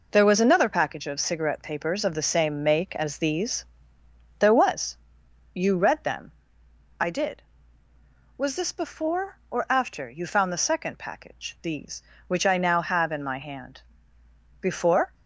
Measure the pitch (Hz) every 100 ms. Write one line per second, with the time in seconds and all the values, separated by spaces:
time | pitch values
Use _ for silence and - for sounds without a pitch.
0 | _ 208 208 208 233 359 226 180 151 147
1 | 151 143 - 160 156 - - 151 160 196
2 | 208 156 151 170 156 147 151 156 185 -
3 | 156 - 160 156 233 - - _ - _
4 | - - _ _ 208 233 381 - - -
5 | _ _ _ _ _ 175 190 185 202 311
6 | - 85 - _ _ _ _ _ _ _
7 | 175 175 - - _ _ _ _ _ _
8 | _ _ _ - 277 277 359 - 330 -
9 | 320 349 381 - _ 240 - 262 247 -
10 | 123 143 170 202 185 175 - 320 156 -
11 | - 82 - - - - 170 151 - -
12 | _ - - 180 196 185 180 175 165 180
13 | 160 151 139 131 147 135 123 131 - _
14 | _ _ _ _ _ - 190 - 175 185
15 | 370 _